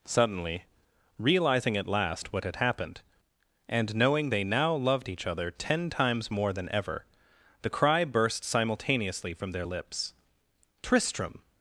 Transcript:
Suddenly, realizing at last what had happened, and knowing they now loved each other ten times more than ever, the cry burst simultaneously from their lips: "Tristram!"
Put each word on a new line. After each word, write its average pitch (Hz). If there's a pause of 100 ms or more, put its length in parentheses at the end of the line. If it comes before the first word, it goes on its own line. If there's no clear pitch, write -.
Suddenly, 90 (520)
realizing 127
at 98
last 98
what 95
had 90
happened, 117 (680)
and 110
knowing 139
they 104
now 135
loved 131
each 92
other 87
ten 165
times 120
more 104
than -
ever, 95 (560)
the -
cry 160
burst 113
simultaneously 113
from 95
their 90
lips: - (720)
"Tristram!" - (180)